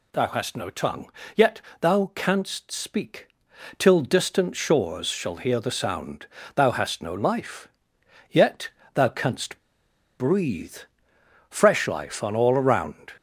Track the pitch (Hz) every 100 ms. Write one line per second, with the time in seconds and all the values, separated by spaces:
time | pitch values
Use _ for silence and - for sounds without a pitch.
0 | _ - 113 120 - - 98 - 123 -
1 | - - - - 220 - - - 165 202
2 | 196 - - 196 185 - _ - - 113
3 | - - - _ _ - - - 196 180
4 | 127 185 - - 185 - - 151 87 82
5 | 82 - 98 85 123 120 120 - 107 90
6 | 71 71 - - - - 135 110 101 -
7 | 85 92 143 226 - - - _ _ _
8 | _ _ _ 156 226 - - _ _ -
9 | 120 - 135 95 - - _ _ _ _
10 | _ _ 127 202 165 85 - - - _
11 | _ _ _ _ _ - 208 170 - 80
12 | 73 - 107 110 120 131 131 107 80 -
13 | - -